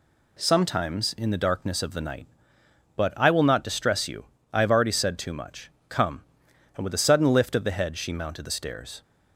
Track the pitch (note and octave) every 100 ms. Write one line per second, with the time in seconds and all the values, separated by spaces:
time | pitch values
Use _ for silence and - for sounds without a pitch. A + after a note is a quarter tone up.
0 | _ _ _ - - E3 F3+ F#2+ E2 F#2
1 | A2 - A2+ G2 F#2+ F2+ G2+ F2+ F2 E2+
2 | D#2 C2 - _ _ _ _ _ _ -
3 | G2 - C#3 E3 C#3+ B2+ - - A#2 G2+
4 | - G#1+ - _ _ A2 A2 A2+ A#2 -
5 | G2 F2 - D#2 B1 - - _ _ -
6 | F#2+ C#2+ _ _ _ _ _ - F#2+ F#2
7 | - D3+ D3+ B2+ A#2+ A#2+ G2+ F2+ F2 D#2+
8 | - E2+ D#2+ E2 D#2 - C#2 A1 C2 -
9 | _ _ _